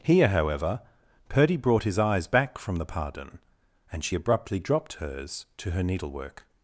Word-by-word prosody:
Here, 170 - +7
however, 75 -6 0 0.5
Purdy 150 +6 +5
brought 120 -5 +3
his 105 -2 -1
eyes 100 -5 +2
back 125 +5 +3
from 95 -4 -5
the 80 - -4
pardon, - - -8 0.5
and 75 - -8
she 90 - -1
abruptly 100 +2 0
dropped 155 - -1
hers 70 -2 -8
to - - -6
her 90 +1 -1
needlework. 90 -6 -6
95 Hz, 165 wpm, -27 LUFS, 80-125 Hz, 0.5 s, Here